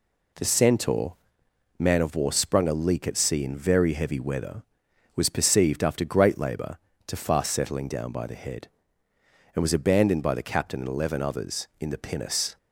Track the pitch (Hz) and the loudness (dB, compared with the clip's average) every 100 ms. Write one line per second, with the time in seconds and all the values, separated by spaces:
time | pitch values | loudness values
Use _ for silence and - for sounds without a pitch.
0 | _ _ _ - 110 - 120 120 - 57 | _ _ _ -6 0 4 6 4 0 -2
1 | 60 - _ _ _ _ _ _ 85 87 | -4 -10 _ _ _ _ _ _ 2 2
2 | 80 82 69 - - 98 85 78 85 87 | 0 0 -2 0 2 2 2 0 0 0
3 | - - - 78 67 71 82 92 87 73 | -2 -2 -2 0 -4 -4 2 4 4 0
4 | 76 69 65 67 50 107 - _ _ _ | -4 -4 -4 -6 -6 -14 -16 _ _ _
5 | _ - 107 - - 113 85 71 85 - | _ -4 -2 0 2 4 4 2 -2 -2
6 | 82 95 98 - 71 53 - - _ _ | 0 4 4 4 -6 -6 -8 -12 _ _
7 | - 92 - 76 - - 65 69 69 65 | -12 -8 0 0 2 -2 -2 -4 -6 -6
8 | 60 60 58 - 69 60 - _ _ _ | -6 -8 -10 -10 -10 -12 -14 _ _ _
9 | _ _ _ _ _ - 82 80 80 95 | _ _ _ _ _ -2 0 2 4 4
10 | 104 82 71 64 - - - 65 65 67 | 4 2 0 -4 -2 -4 -2 -6 -6 -4
11 | 78 73 69 60 50 - - _ 76 69 | -2 -2 -2 -4 -8 -10 -12 _ -8 -6
12 | - 76 - - - - _ | -6 -8 -4 -4 -4 -10 _